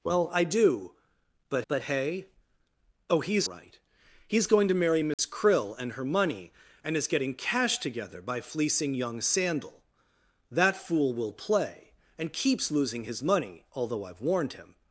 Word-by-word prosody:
"Well, 175 -1 +1
I 175 0 +4
do. 170 - +2 0.5
But - - -1
but - - -1
Hay?" 150 +8 -2 0.8
"Oh, 165 -3 +4
he's 200 +4 +1
right. - - -8 0.5
He's 220 0 +3
going 210 -2 +6
to 185 - +4
marry 165 -3 +3
Miss 150 -1 0
Krill 110 - +2
and 125 -1 -6
her 130 0 -7
money, 145 - 0 0.3
and 155 +1 -1
is 145 - 0
getting 135 -3 0
cash 240 - +1
together 115 - -7
by 120 +6 -5
fleecing 150 -1 0
young 120 -2 -4
Sandal. 175 - 0 0.7
That 190 +3 +4
fool 150 -9 0
will 115 -3 -4
play, 210 - -2 0.2
and 160 0 -6
keeps 265 - +1
losing 130 -6 0
his 120 +2 -7
money, 150 - 0
although 120 -5 -4
I've 90 +2 -16
warned 165 0 0
him." - - -19
150 Hz, 160 wpm, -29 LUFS, 125-185 Hz, 0.8 s, going